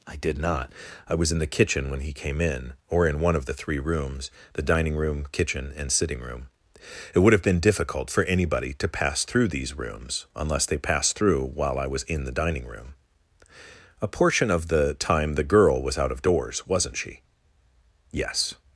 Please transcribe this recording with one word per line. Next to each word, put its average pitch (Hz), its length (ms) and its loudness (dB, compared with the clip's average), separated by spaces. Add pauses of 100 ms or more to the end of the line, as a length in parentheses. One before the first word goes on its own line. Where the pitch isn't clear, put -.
"I - 80 -12
did 76 220 -2
not. 73 340 -2 (360)
I 85 60 0
was 82 180 2
in 82 60 0
the 78 100 0
kitchen 67 440 0
when 67 100 -6
he 71 120 -6
came 73 280 -4
in, 64 320 -2 (160)
or 85 180 4
in 73 120 0
one 82 160 2
of 69 100 -2
the - 80 -6
three - 240 -6
rooms, 69 540 -4 (220)
the 78 100 -4
dining 80 320 2
room, 76 360 -2
kitchen 69 440 -4
and 69 160 -6
sitting 65 300 -2
room. 62 260 -12 (680)
It 87 60 6
would 104 140 10
have 98 100 4
been 92 160 4
difficult 73 500 2
for 98 140 2
anybody 78 500 0
to - 140 -4
pass - 360 -2
through 120 260 2
these 69 280 -6
rooms 57 480 -8 (100)
unless 76 300 0
they 76 140 -2
passed - 360 0
through 82 280 4 (100)
while 69 240 -2
I 67 80 -2
was 67 180 -4
in 76 200 -4
the 64 80 -6
dining 76 340 -2
room." 58 300 -16 (1040)
"A 107 60 -2
portion 160 420 2
of 82 200 0
the 73 260 2
time 78 400 0
the 71 80 0
girl 73 400 6
was 67 160 -4
out 67 120 0
of 64 120 -8
doors, 82 420 0
wasn't - 320 -2
she?" - 240 -10 (880)
"Yes." - 440 -4 (200)